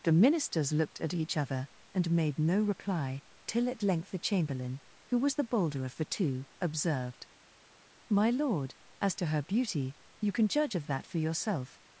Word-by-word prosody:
The 165 - +4
ministers 180 - +5
looked 155 0 0
at 160 - -2
each 160 -2 -1
other, 135 -2 -2 0.2
and 180 -3 +1
made 160 -4 +2
no 175 +7 +4
reply; 175 -10 -2 0.2
till 240 +2 +1
at 245 -4 -6
length 185 -2 +1
the 185 - -2
chamberlain, 140 - -1 0.3
who 245 - +3
was 280 +2 +2
the 290 - +2
bolder 170 - 0
of 130 - -7
the 155 - -2
two, 135 -7 -1
observed: 150 -7 -1 0.8
'My 210 +2 +5
lord, 235 - 0 0.3
as 195 -2 +2
to 175 - -1
her 150 -1 +1
beauty, 175 - 0 0.2
you 210 -1 +1
can 220 +1 +4
judge 295 +2 +1
of 170 -6 -3
that 135 -2 -2
for 170 - -3
yourself. 160 - -2
165 Hz, 180 wpm, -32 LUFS, 145-210 Hz, 0.8 s, ministers